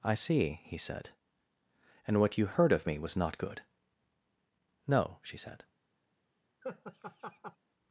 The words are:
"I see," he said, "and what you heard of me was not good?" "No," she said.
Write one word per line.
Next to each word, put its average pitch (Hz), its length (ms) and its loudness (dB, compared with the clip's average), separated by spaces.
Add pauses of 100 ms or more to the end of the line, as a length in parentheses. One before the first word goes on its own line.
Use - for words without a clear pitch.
"I 110 120 2
see," 107 480 0
he 82 160 -10
said, - 320 -6 (960)
"and 104 120 2
what 104 160 4
you 107 120 2
heard 165 240 4
of 80 160 2
me 76 140 -2
was 80 180 -4
not 85 200 0
good?" - 280 -8 (1200)
"No," 127 380 2
she - 160 -12
said. - 260 -8 (2250)